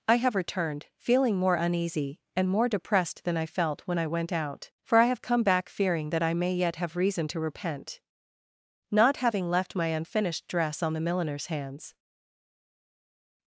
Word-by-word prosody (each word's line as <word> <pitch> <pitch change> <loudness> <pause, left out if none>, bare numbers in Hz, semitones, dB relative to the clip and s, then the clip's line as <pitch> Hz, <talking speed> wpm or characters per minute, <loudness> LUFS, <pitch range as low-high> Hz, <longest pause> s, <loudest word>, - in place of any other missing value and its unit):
I 225 - +7
have 245 -1 +1
returned, 165 -5 -2
feeling 245 -4 +3
more 185 -1 +3
uneasy 170 -4 -2
and 185 0 +2
more 225 +6 +2
depressed 195 -4 0
than 175 -1 -1
I 160 - -1
felt 160 -2 -2
when 175 -2 -2
I 165 - 0
went 170 +2 -3
out; 155 -5 -4
for 225 - +4
I 230 - +9
have 245 -1 0
come 240 -1 +2
back 185 -3 +3
fearing 170 -6 -1
that 165 +1 0
I 165 0 +2
may 175 +2 0
yet 175 -2 0
have 175 -1 -4
reason 180 -3 +1
to 165 - -4
repent 160 - -5 0.9
not 225 +7 +6
having 210 -8 0
left 180 +1 0
my 170 -3 0
unfinished 165 +3 -2
dress 165 -2 -1
on 160 - +1
the 160 - -3
milliner's 165 -4 -2
hands. 140 -3 -6
175 Hz, 175 wpm, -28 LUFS, 160-195 Hz, 0.9 s, I